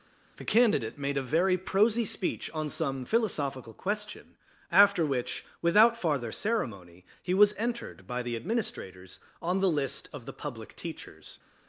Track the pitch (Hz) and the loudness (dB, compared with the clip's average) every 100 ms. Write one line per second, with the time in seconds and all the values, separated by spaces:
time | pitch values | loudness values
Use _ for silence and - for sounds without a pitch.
0 | _ _ _ - 131 214 240 151 113 139 | _ _ _ -10 2 4 6 4 -2 -4
1 | 139 139 127 156 190 185 - 196 226 214 | -2 -2 0 2 2 0 0 4 4 4
2 | 220 - 175 113 - 156 151 - 147 135 | 0 0 -2 -2 -6 -4 -2 0 0 -2
3 | 127 233 214 - 139 127 110 - 185 214 | 0 2 2 0 -2 -4 -12 -6 -2 -2
4 | - - 78 _ _ _ _ 175 202 - | -4 -10 -14 _ _ _ _ 4 4 4
5 | 156 127 120 - - - 170 190 233 233 | 2 2 0 -8 -10 -2 4 6 6 4
6 | 165 139 117 - 208 226 131 101 87 87 | 0 0 -2 -2 0 0 -2 -6 -14 -18
7 | - - - 185 202 - 233 226 101 85 | -20 -12 -2 2 2 0 -4 -4 -10 -12
8 | 95 123 120 117 139 233 - - 95 90 | -8 -6 -4 -4 -2 -2 -2 -6 -10 -12
9 | 95 - - _ 170 190 190 151 135 - | -12 -14 -16 _ -4 0 2 2 2 0
10 | - 135 120 123 147 117 110 - 175 156 | -2 -10 -10 -6 -6 -6 -12 -8 -8 -8
11 | - 78 - - _ _ | -12 -12 -14 -14 _ _